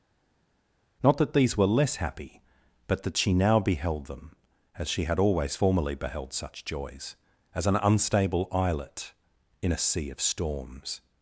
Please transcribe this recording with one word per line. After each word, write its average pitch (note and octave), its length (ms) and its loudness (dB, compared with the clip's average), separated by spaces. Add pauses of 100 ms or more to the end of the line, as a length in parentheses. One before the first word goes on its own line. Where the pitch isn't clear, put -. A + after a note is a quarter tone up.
(1000)
Not C#3+ 160 6
that - 160 2
these C3+ 220 4
were G2+ 100 4
less B2 300 2
happy, - 460 -8 (460)
but - 160 0
that E2+ 120 -4
she - 180 2
now G2+ 280 6
beheld E2 460 -2
them, C#2+ 300 -14 (420)
as D#2+ 100 -4
she - 160 -2
had E2+ 160 0
always F2 360 2
formerly F2 420 2
beheld C#2+ 380 -8
such - 320 -12
joys, C2+ 520 -10 (360)
as F2 140 -2
an G2 100 4
unstable G2 760 2
islet F2+ 600 -2 (480)
in F2 120 2
a D#2+ 40 0
sea D2 340 -4
of B1+ 100 -12
storms. C2+ 840 -6 (200)